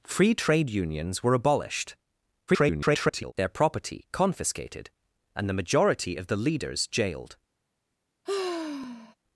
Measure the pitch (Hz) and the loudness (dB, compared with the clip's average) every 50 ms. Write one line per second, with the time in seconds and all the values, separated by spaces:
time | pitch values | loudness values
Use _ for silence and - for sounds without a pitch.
0 | _ - - - 180 220 233 - - - 156 160 160 127 104 101 90 80 78 76 | _ -6 2 4 4 4 4 2 2 4 4 4 2 2 0 0 0 0 -2 -2
1 | 80 90 92 - - 123 127 123 110 143 147 113 - - - - - - - _ | -4 -4 -4 0 2 2 2 4 4 2 2 2 0 -4 -6 -6 -6 -8 -12 _
2 | _ _ _ _ _ _ _ _ _ - 185 - 147 151 165 147 - 156 147 - | _ _ _ _ _ _ _ _ _ 0 2 4 4 2 2 2 2 2 2 2
3 | - 151 - - - 62 - - 95 92 _ - 147 156 - - - - - - | 2 -2 -2 -2 -8 -6 -2 -2 -2 -2 _ 2 2 2 2 -2 -6 -6 -12 -12
4 | - _ - - 185 196 170 - 80 - - - 62 - - 57 55 - _ _ | -12 _ 0 0 2 0 2 -2 -4 -4 -4 -6 -10 -10 -10 -14 -14 -14 _ _
5 | _ _ _ _ _ _ _ - 104 98 95 98 92 - - 147 190 208 139 - | _ _ _ _ _ _ _ -4 -2 0 0 -2 0 2 4 4 4 4 2 0
6 | - - 87 - 92 - 110 101 113 151 165 143 - 65 65 - - - - - | -2 -6 -6 -6 -2 -2 -2 0 0 0 -2 -2 -4 -6 -4 -4 -4 -2 0 -2
7 | 107 95 78 65 62 - - _ _ _ _ _ _ _ _ _ _ _ _ _ | 0 0 -2 -6 -10 -14 -20 _ _ _ _ _ _ _ _ _ _ _ _ _
8 | _ _ _ _ _ - 392 392 370 359 349 330 320 311 294 277 262 247 240 226 | _ _ _ _ _ -6 -4 -4 -2 -4 -4 -6 -6 -8 -8 -8 -10 -12 -12 -16
9 | 226 226 _ _ _ _ _ | -18 -20 _ _ _ _ _